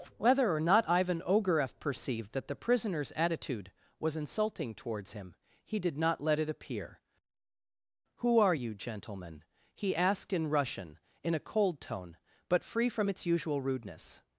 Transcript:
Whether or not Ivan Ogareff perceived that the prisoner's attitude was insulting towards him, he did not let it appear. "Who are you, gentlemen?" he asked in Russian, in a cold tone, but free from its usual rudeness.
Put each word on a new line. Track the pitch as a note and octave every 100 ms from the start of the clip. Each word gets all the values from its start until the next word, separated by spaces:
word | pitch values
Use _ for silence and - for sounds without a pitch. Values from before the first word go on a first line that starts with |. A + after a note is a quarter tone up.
| - -
Whether | A3+ C4 A#3
or | D#3
not | E3 G3+ F#3
Ivan | F3+ F3+ E3+
Ogareff | - G#3 F#3+ D#3+ C3+ _
perceived | - B2+ - A2+ G#2+
that | C3+ -
the |
prisoner's | C#3+ - A#3+ G#3+ E3 C#3
attitude | - E3+ E3 - A#2 F#2 _ _ _
was | D#3 D3+
insulting | D3 - G#3+ - B2+
towards | G#2+ A#2+ G#2+ G2
him, | A2 F#2 - _ _
he | _ G#3+
did | E3+ C#3+
not | E3 D#3+
let | D3+ D3+
it | D3+
appear. | D3 - A2+ E2+ - _ _ _ _ _ _ _ _ _ _ _ _
"Who | A#3+ A#3
are | G3+
you, | D#3+ A#2
gentlemen?" | G#2 - G#2+ - G2 F2 D#2 _ _ _
he | - G3
asked | E3+ F3+ G3+ -
in | F3 D#3+
Russian, | D3 C3+ - E2+ D2+ _ _
in | E3+
a | D#3+ -
cold | G#3+ G3 D#3
tone, | - G#2+ F2 E2+ _ _ _
but | F3+
free | - A3+ A#3+
from | - G3+
its | F#3+ F3
usual | E3+ E3 C#3+
rudeness. | C3+ C3 A2 D#2+ - - _